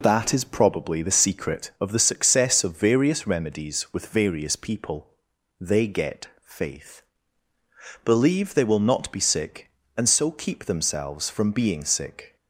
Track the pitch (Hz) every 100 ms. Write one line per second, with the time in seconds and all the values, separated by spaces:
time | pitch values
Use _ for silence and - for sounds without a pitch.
0 | 107 110 110 135 - - 104 - - 80
1 | 82 - - - - - - _ 98 110
2 | - - - 131 127 - 95 82 104 127
3 | 143 160 107 87 78 76 76 - - -
4 | - 110 101 80 76 - - 107 - 76
5 | - _ _ _ _ _ 90 104 113 90
6 | 73 - - _ _ - 78 71 - -
7 | _ _ _ _ _ _ _ _ - -
8 | - 113 139 185 202 - 113 107 104 127
9 | - 98 - - 78 - - _ _ -
10 | 120 - 151 160 - 175 - 85 78 76
11 | 71 73 - - 104 113 113 78 71 -
12 | 71 - - _